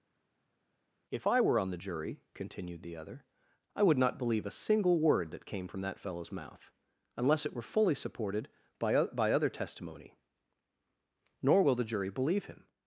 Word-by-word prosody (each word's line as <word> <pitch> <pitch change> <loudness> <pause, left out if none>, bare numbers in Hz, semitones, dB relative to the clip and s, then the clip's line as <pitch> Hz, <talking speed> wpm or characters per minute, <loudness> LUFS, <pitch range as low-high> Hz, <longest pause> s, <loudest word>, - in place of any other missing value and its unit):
"If - - -6
I 250 - +5
were 120 - +4
on 95 -3 -1
the 90 - -5
jury," 85 -3 -7
continued 85 -2 -9
the 85 -1 -10
other, 80 - -12 0.5
"I 205 - +1
would 160 -9 +6
not 130 +2 +3
believe 115 -6 -1
a 100 - -5
single 190 -6 +4
word 90 - +3
that - - -11
came 95 -3 -6
from 95 +1 -8
that 95 0 -5
fellow's 85 -3 -7
mouth, - - -11 0.4
unless 150 +5 +3
it 150 - -3
were 120 - -5
fully 210 - +2
supported 105 -6 -4 0.3
by - - +3
by - - 0
other - - +3
testimony. - - -9 1.3
Nor 145 +9 +6
will 140 -9 +5
the 125 - 0
jury 105 -4 -3
believe 145 - 0
him." - - -16
115 Hz, 175 wpm, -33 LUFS, 95-150 Hz, 1.3 s, would